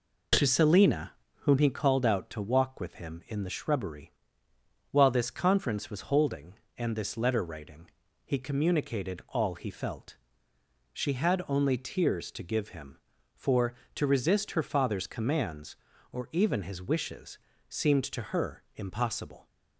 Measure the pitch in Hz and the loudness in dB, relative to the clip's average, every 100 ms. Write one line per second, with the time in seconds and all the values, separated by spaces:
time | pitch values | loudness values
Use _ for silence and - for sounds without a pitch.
0 | _ _ _ - 139 - 156 180 190 80 | _ _ _ 2 2 4 6 8 6 4
1 | 82 _ _ _ - 139 147 131 139 135 | -6 _ _ _ 2 4 4 2 2 4
2 | 123 98 - 110 104 127 131 - 90 - | 2 2 -2 -8 0 2 0 -4 -8 -8
3 | 82 82 - 107 95 - - 143 95 73 | -10 -10 -8 -6 -4 -6 -2 -2 -2 -8
4 | 73 _ _ _ _ _ _ _ _ 143 | -16 _ _ _ _ _ _ _ _ 4
5 | 135 123 120 - 180 190 - 107 - 104 | 6 4 -2 0 2 2 0 -4 -4 -10
6 | - 143 151 78 78 98 _ - 117 110 | 0 2 2 -2 -10 -20 _ -6 -4 -2
7 | 101 - 120 123 85 78 76 78 85 _ | -4 0 0 0 -2 -8 -12 -18 -20 _
8 | _ _ _ 135 127 139 160 170 - 110 | _ _ _ -4 -2 0 2 2 0 -4
9 | 90 90 - 127 104 87 104 - 123 73 | -4 -8 -4 0 0 -2 -8 -6 -6 -6
10 | - - _ _ _ _ _ _ _ - | -14 -20 _ _ _ _ _ _ _ -6
11 | 147 127 165 180 - 139 139 131 - 185 | -4 0 2 0 0 2 2 0 -2 0
12 | 156 90 - - 90 110 101 87 69 69 | 2 2 -4 -10 -2 -2 -2 -12 -14 -18
13 | _ _ _ _ - 127 120 - _ - | _ _ _ _ 0 2 2 -4 _ -4
14 | 139 139 123 202 - 175 - 143 127 98 | 2 2 2 0 0 -4 0 0 0 -2
15 | - - 113 156 98 78 76 - _ _ | -4 -4 0 0 -2 -6 -14 -18 _ _
16 | _ 127 123 165 202 123 87 90 92 160 | _ -10 -4 0 2 0 -2 -8 -2 -2
17 | - - - - _ _ _ - 151 139 | -2 -10 -14 -20 _ _ _ -2 2 2
18 | - - 98 180 90 - _ - 98 107 | 0 -8 -4 -2 -2 -6 _ -8 -6 -2
19 | 120 - 80 - _ _ _ | -2 -2 -10 -14 _ _ _